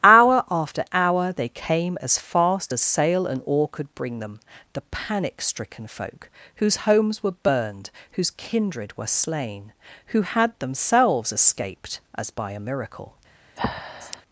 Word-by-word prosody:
Hour 235 Hz, +5 st, +10 dB
after 160 Hz, -5 st, -2 dB
hour 180 Hz, 0 st, +2 dB
they 120 Hz, -10 st, -4 dB
came 165 Hz, +7 st, -2 dB
as 130 Hz, -1 st, +3 dB
fast 175 Hz, -3 st, +1 dB
as 125 Hz, -, 0 dB
sail 170 Hz, +9 st, +2 dB
and 130 Hz, -4 st, -4 dB
oar 145 Hz, +1 st, +1 dB
could 150 Hz, 0 st, -10 dB
bring 120 Hz, -2 st, -7 dB
them, 105 Hz, 0 st, -11 dB, 0.3 s
the -, -, -7 dB
panic 200 Hz, -4 st, -4 dB
stricken -, -, -5 dB
folk, -, -, -12 dB, 0.3 s
whose 210 Hz, -1 st, +2 dB
homes 215 Hz, 0 st, +4 dB
were 195 Hz, -3 st, -2 dB
burned, 110 Hz, -, -1 dB, 0.2 s
whose 180 Hz, -2 st, 0 dB
kindred 200 Hz, -, -4 dB
were 110 Hz, -, -9 dB
slain, 110 Hz, -11 st, -2 dB, 0.3 s
who 220 Hz, -, +1 dB
had 230 Hz, +4 st, +1 dB
themselves 135 Hz, -, +2 dB
escaped -, -, +2 dB
as -, -, -6 dB
by 100 Hz, -, -7 dB
a 105 Hz, 0 st, -10 dB
miracle. 130 Hz, +1 st, -9 dB
165 Hz, 140 wpm, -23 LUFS, 125-200 Hz, 0.3 s, Hour